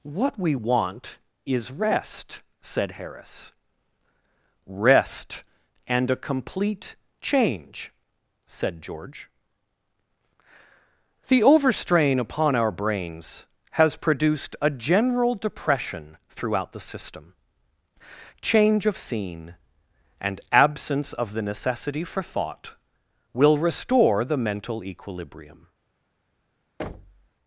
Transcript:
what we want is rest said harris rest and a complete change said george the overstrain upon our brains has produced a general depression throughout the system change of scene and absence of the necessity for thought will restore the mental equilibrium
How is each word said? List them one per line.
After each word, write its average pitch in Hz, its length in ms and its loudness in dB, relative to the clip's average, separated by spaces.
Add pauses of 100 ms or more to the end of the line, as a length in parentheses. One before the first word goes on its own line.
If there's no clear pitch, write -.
what 196 360 -4
we 165 160 2
want 113 640 0 (260)
is 123 280 -2
rest - 680 -4 (180)
said 98 320 -2
harris - 580 -12 (1120)
rest 104 800 2 (460)
and 123 200 0
a 127 80 2
complete 190 760 -6 (260)
change 127 680 -2 (560)
said 85 340 -4
george 85 480 -12 (2000)
the 247 160 4
overstrain 190 760 6
upon 143 340 0
our 113 160 4
brains 90 760 -6 (260)
has 160 240 4
produced 151 640 0
a 151 100 2
general 233 640 2
depression 98 840 -4 (120)
throughout 104 440 -4
the 107 80 -10
system - 520 -12 (1080)
change 214 420 4
of 208 140 0
scene 87 560 -6 (680)
and 98 200 -6 (120)
absence 143 600 2
of 107 180 -4
the 107 100 -4
necessity 131 640 -4
for 190 160 -6
thought - 540 -8 (580)
will 147 240 6
restore 156 680 2
the 139 120 -2
mental 110 480 -4
equilibrium 82 840 -12 (1800)